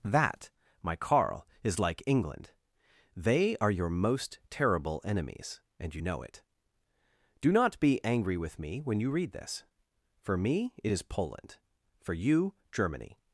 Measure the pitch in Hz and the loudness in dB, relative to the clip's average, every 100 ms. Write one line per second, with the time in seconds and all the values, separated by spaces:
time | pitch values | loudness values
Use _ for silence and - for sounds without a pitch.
0 | 104 139 143 - - _ _ _ 87 82 | 2 2 2 -2 -16 _ _ _ -6 -6
1 | - 143 - 50 - _ 110 90 87 85 | 2 2 2 -4 -12 _ -4 0 -2 -2
2 | - 135 80 50 - _ _ _ _ _ | 2 2 2 -8 -14 _ _ _ _ _
3 | _ - 87 143 202 226 104 92 85 87 | _ -4 0 2 2 2 2 2 0 2
4 | 107 135 - - _ - 135 87 76 78 | 2 0 -4 -14 _ 0 2 2 0 -4
5 | 101 101 71 50 - - _ _ 85 80 | -2 -2 -2 -10 -14 -16 _ _ -8 -4
6 | 85 76 62 - _ _ _ _ _ _ | -4 -4 -8 -18 _ _ _ _ _ _
7 | _ _ _ _ 147 208 247 - 151 135 | _ _ _ _ 4 4 4 4 2 4
8 | 110 120 95 87 80 - 76 107 143 107 | 2 2 2 -2 -4 -6 -8 -6 -2 0
9 | 123 156 160 - - - _ _ _ _ | 0 -2 -4 -8 -10 -12 _ _ _ _
10 | _ _ - 90 101 175 247 - 107 95 | _ _ -2 0 2 0 -2 -4 -2 -2
11 | - - 80 - - - _ _ _ _ | -2 -4 -4 -6 -16 -20 _ _ _ _
12 | - 85 113 156 190 _ _ - 92 67 | -6 -2 2 2 2 _ _ -2 -2 -2
13 | 53 - _ | -12 -18 _